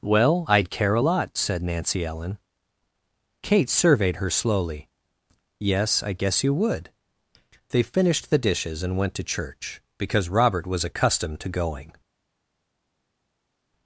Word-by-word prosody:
"Well, 125 - +3
I'D 100 -3 +4
care 105 +2 0
a 115 - +2
lot!" 165 +7 0
said 90 -1 -1
Nancy 85 +1 -2
Ellen. 80 +5 -7 1.0
Kate 205 -11 +2
surveyed 110 - +4
her 95 -2 -3
slowly. 85 -7 -1 0.7
"Yes, 105 +3 +1
I 100 - -4
guess 95 +1 +1
you 140 0 +2
would." 215 +10 -2 0.8
They 125 - +3
finished 175 +6 +1
the 150 - +4
dishes 85 - -2
and 95 +1 -3
went 100 -1 -2
to - - -5
church, - - -7 0.2
because 100 -2 -1
Robert 95 -4 +2
was 90 -2 -2
accustomed 75 -1 0
to 95 - -7
going. 80 -4 -6
100 Hz, 135 wpm, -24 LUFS, 90-120 Hz, 1.0 s, I'D